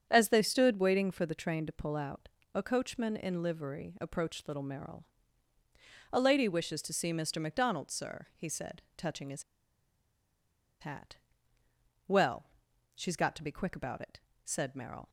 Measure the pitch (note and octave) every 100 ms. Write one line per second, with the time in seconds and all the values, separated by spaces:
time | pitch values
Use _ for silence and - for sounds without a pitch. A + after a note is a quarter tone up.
0 | _ A#3 G#3 G#3+ - - B3+ G3+ F#3+ F#3+
1 | F#3+ - E3 D#3+ - D#3+ D#3 - D#3 D3+
2 | C#3 - - _ _ F#3+ - B3+ B3+ -
3 | A3+ G#3+ - F3 E3+ D#3+ C#3+ D3 E3+ F3
4 | B2+ - D#3+ - - C#3+ C#3 C#3 - E3
5 | - _ _ _ _ _ _ _ - -
6 | - A#3+ C4 C#4+ A3+ E3+ - D#3 - D#3
7 | E3+ E3 D#3 - D#3 - B3+ E3 - -
8 | - - - _ D#3+ - - - _ -
9 | E3 - C#3 C#3 - _ _ _ _ _
10 | _ _ _ _ _ _ _ _ D#3 C#3
11 | - - _ _ _ _ _ _ _ _
12 | - G3 D3 - - _ _ _ _ -
13 | - D#3+ D#3 - D3+ - F#3 D3 C3 A2+
14 | - - _ _ - - C#3 C3+ A#2 -
15 | -